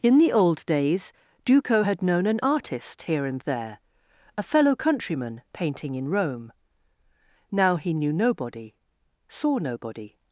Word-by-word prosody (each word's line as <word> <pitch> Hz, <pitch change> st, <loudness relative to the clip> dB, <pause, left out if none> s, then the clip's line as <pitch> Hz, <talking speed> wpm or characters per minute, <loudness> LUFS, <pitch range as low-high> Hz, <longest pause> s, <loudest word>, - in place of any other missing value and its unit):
In 240 Hz, +3 st, +7 dB
the 330 Hz, +2 st, +7 dB
old 175 Hz, -7 st, +3 dB
days 155 Hz, +4 st, 0 dB, 0.3 s
Duco 250 Hz, -5 st, +5 dB
had 200 Hz, -1 st, -1 dB
known 180 Hz, +1 st, +2 dB
an 220 Hz, +1 st, +1 dB
artist 265 Hz, -, -2 dB
here 155 Hz, -4 st, -1 dB
and 130 Hz, -1 st, -5 dB
there, 115 Hz, -8 st, -5 dB, 0.6 s
a 210 Hz, -, -2 dB
fellow 290 Hz, -2 st, +4 dB
countryman 155 Hz, -, -2 dB
painting 145 Hz, -5 st, -4 dB
in 130 Hz, +1 st, -5 dB
Rome; 135 Hz, -, -2 dB, 1.0 s
now 190 Hz, -3 st, +3 dB
he 165 Hz, +2 st, -3 dB
knew 150 Hz, -1 st, -1 dB
nobody, 125 Hz, -, -2 dB, 0.5 s
saw 295 Hz, -3 st, -1 dB
nobody. 115 Hz, -6 st, -8 dB
165 Hz, 140 wpm, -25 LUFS, 130-220 Hz, 1.0 s, In